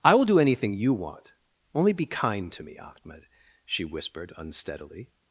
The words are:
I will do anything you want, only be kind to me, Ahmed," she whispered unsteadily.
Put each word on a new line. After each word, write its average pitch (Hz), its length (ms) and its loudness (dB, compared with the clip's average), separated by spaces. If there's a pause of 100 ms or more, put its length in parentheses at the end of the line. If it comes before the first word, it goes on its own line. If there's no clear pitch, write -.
I 170 120 8
will 262 100 6
do 208 140 6
anything 127 340 2
you 117 200 0
want, 87 400 -8 (400)
only 202 180 4
be 170 140 -2
kind 101 460 -4
to - 100 -14
me, 73 160 -14
Ahmed," - 480 -20 (400)
she - 180 -6
whispered 80 540 -8
unsteadily. 78 720 -10 (220)